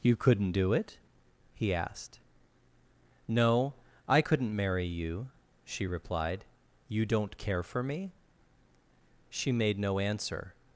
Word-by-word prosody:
"You 120 -1 +6
couldn't 100 -7 +4
do 95 -1 +3
it?" - - 0 0.6
he - - 0
asked. - - -5 1.1
"No, 120 +4 +4 0.3
I 150 - +8
couldn't 135 -8 +2
marry 95 -3 0
you," 85 +7 -5 0.4
she 95 - -4
replied. 90 0 -3 0.4
"You 110 +1 0
don't 105 -2 0
care 90 -4 -2
for 125 +8 -3
me?" 170 +8 -5 1.2
She 135 - -1
made 105 -4 +2
no 100 -1 +1
answer. 105 +1 -3
105 Hz, 125 wpm, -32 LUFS, 95-120 Hz, 1.2 s, I